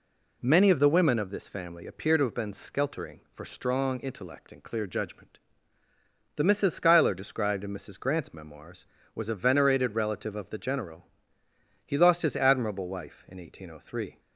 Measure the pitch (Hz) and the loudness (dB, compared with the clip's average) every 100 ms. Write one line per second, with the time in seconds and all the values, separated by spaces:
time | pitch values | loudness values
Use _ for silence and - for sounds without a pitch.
0 | _ _ _ _ 123 165 202 147 143 170 | _ _ _ _ 2 6 6 6 4 6
1 | 165 117 95 95 - 101 90 85 85 - | 4 2 -2 -6 -6 -8 -6 -8 -12 -4
2 | 151 160 123 117 107 101 - - 143 - | 0 2 2 0 -4 -6 -6 -2 -2 -4
3 | 80 76 _ - - - 123 131 135 127 | -8 -10 _ -14 -12 -4 -2 0 0 -2
4 | 135 - 90 73 - 71 - 113 101 110 | -6 -8 -12 -12 -16 -20 -6 -4 -2 -2
5 | 101 - 101 _ _ _ _ _ _ _ | -4 -8 -20 _ _ _ _ _ _ _
6 | _ _ _ - 160 202 185 - 165 165 | _ _ _ 0 2 4 2 2 4 6
7 | 131 92 98 - 104 101 98 101 - 101 | 4 0 -6 -2 -2 -2 -4 -6 -8 -4
8 | 127 160 - 80 76 73 78 98 - _ | -2 -2 -4 -14 -14 -14 -16 -18 -20 _
9 | _ - 107 101 123 139 139 135 127 107 | _ -6 -4 0 2 4 4 2 2 0
10 | 107 107 110 101 95 107 - 135 90 82 | -2 -2 -4 -6 -6 -6 -4 -4 -4 -12
11 | _ _ _ _ _ _ _ _ _ 143 | _ _ _ _ _ _ _ _ _ 4
12 | 175 170 156 - 135 131 113 98 90 92 | 4 4 -2 2 4 4 0 -2 -4 -6
13 | 76 - - 92 82 - 92 78 - 120 | -8 -16 -16 -14 -14 -12 -14 -14 -8 -6
14 | 98 _ _ | -6 _ _